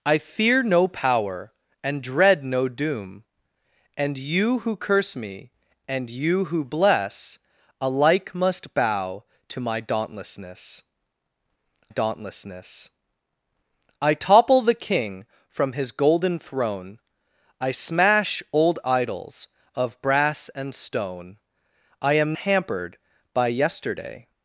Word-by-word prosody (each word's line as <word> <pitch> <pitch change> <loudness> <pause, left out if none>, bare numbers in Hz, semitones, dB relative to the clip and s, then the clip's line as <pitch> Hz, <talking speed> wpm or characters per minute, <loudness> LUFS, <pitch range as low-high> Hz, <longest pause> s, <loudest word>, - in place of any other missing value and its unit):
I 150 +1 +5
fear 220 - +2
no 180 -5 +4
power 115 - -1 0.3
and 140 +1 -3
dread 150 +6 +5
no 130 0 -1
doom; 120 -7 -6 0.7
And 145 -1 -2
you 190 - 0
who 225 -1 -3
curse 200 -1 +1
me 105 -1 -11 0.4
and 130 -2 -4
you 165 +10 0
who 165 -2 -3
bless 155 - +1 0.4
Alike 145 +8 +2
must 185 0 -1
bow 100 -1 -1 0.2
to - - -6
my 115 -3 -3
dauntlessness 105 -4 -5 1.0
dauntlessness. 100 -4 -6 1.1
I 150 +1 +4
topple 230 - +7
the 235 0 +3
king 110 - -3 0.2
from 135 -2 -2
his 135 -2 -2
golden 170 +6 +2
throne, 105 -7 -5 0.6
I 130 0 -2
smash 185 +7 +4
old 165 +3 +3
idols 125 -2 -2 0.3
of 125 0 -4
brass 145 +2 +2
and 135 -1 -7
stone, 90 +1 -4 0.6
I 140 +1 +3
am 155 +1 +2
hampered 180 - -1 0.4
by 125 -1 +2
yesterday. 140 +9 -2
140 Hz, 110 wpm, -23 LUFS, 115-175 Hz, 1.1 s, topple